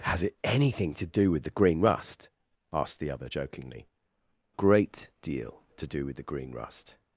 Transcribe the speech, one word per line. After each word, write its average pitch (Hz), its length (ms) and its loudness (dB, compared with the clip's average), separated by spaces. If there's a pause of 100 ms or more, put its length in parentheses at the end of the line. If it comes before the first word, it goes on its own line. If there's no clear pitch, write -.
"Has 87 220 -2
it 101 200 -2
anything 110 520 2
to - 100 -4
do 98 240 4
with 80 140 2
the - 140 -6
Green 87 220 6
Rust?" - 500 0 (440)
asked - 260 -2
the 76 120 -4
other 64 180 -10
jokingly. 65 600 -10 (720)
"Great 101 540 2 (100)
deal 62 400 -8 (160)
to - 80 -8
do 71 220 -6
with 67 80 -8
the 69 80 -12
Green 65 300 -8
Rust." - 440 -14 (200)